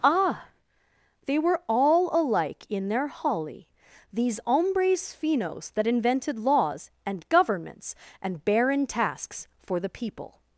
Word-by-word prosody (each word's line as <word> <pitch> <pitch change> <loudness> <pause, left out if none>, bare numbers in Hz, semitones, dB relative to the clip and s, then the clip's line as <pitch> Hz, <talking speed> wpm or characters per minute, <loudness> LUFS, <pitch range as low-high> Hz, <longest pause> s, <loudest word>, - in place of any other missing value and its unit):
Ah! 360 +8 +3 0.8
They 280 +1 +1
were 345 +2 +2
all 300 +10 +5
alike 320 -8 0
in 195 -2 -3
their 250 +7 0
holly, 240 - -4 0.4
these 235 -1 -1
hombres 370 +7 +2
finos 285 - -2
that 215 +1 0
invented 245 +3 +1
laws 270 +6 +1 0.2
and 195 -4 -6
governments 355 +2 +2 0.3
and 185 -5 -6
barren 255 +7 +3
tasks - - -3 0.2
for 180 -2 -2
the 195 +2 -5
people. 225 +1 -10
255 Hz, 125 wpm, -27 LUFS, 215-315 Hz, 0.8 s, all